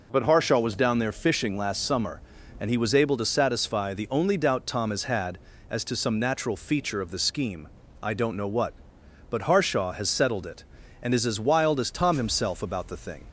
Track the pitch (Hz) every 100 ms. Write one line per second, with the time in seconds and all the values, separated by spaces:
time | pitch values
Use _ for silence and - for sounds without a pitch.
0 | - 139 117 160 - 131 117 98 123 120
1 | 110 - 165 156 110 98 101 98 - 131
2 | 98 73 - - - - 104 120 117 139
3 | 147 131 113 - 135 120 - 107 98 98
4 | 107 139 185 196 143 127 - 123 113 101
5 | - 117 90 87 - - - 113 - 120
6 | 127 110 123 131 123 101 - 151 - 104
7 | 90 90 - - 123 85 76 - - -
8 | 104 107 117 98 101 110 95 - - -
9 | - - - 117 117 190 180 117 92 92
10 | 104 - 131 104 87 - - - - -
11 | 123 123 117 107 113 160 156 143 117 -
12 | 175 151 113 - 107 87 95 95 - 90
13 | - 73 -